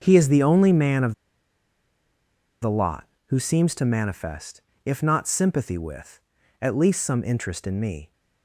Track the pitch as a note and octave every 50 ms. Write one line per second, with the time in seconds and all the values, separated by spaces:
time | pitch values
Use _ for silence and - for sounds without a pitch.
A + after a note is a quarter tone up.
0 | - F#3 F#3+ F3+ D#3 C3+ C#3+ C#3+ C3+ D3 E3 F#3+ G3 F#3+ F3+ D#3+ D3 C#3+ C#3 C3+
1 | B2+ A#2 G#2+ _ _ _ _ _ _ _ _ _ _ _ _ _ _ _ _ _
2 | _ _ _ _ _ _ _ _ _ _ _ _ B2 A2 G#2 G#2+ G2 E2+ D#2 -
3 | _ _ _ _ _ _ C3+ C3 - - E3 D#3+ F3 E3 - - C#3 A#2+ A#2 A2
4 | G#2+ G#2 F#2 - - D#2+ D2+ D#2 - - - _ _ _ _ _ _ C#3 C#3 -
5 | D3+ D#3 D#3 D#3 - - - - F#3+ F#3+ - D3 A#2+ - F#2 E2+ E2 D#2+ C#2 -
6 | - - - _ _ _ _ _ _ _ _ _ - C3 G#2 C3+ E3 G3 F#3 -
7 | - - C3+ A#2+ - A#2 B2 A#2 - G2 E2+ - - G2 F#2+ G2+ A2+ G#2+ E2+ D2+
8 | D2+ _ _ _ _ _ _ _